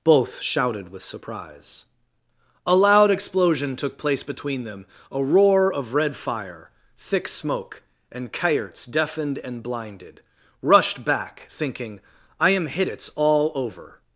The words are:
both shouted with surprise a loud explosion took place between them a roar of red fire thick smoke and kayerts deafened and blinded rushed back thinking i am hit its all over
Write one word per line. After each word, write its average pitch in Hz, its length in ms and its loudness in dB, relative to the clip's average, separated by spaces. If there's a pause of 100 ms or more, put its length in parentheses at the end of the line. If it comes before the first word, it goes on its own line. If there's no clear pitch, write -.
both 147 380 4
shouted 110 520 -2
with 95 120 -12
surprise 95 840 -12 (800)
a 180 120 4
loud 202 340 6
explosion 165 640 0
took - 200 -6
place 143 260 -2
between 135 420 -6
them 101 220 -12 (260)
a 139 120 -2
roar 190 500 4
of 127 200 -4
red 147 220 0
fire 95 560 -8 (260)
thick - 300 -2
smoke - 560 -4 (280)
and 123 220 -10
kayerts 135 520 -2
deafened 147 540 -2
and 123 240 -10
blinded 107 580 -10 (400)
rushed 165 420 4
back 120 460 -4
thinking 123 500 -8 (400)
i 175 120 4
am 185 160 0
hit 165 200 -2
its 104 280 -8
all 151 400 4
over 104 440 -6 (160)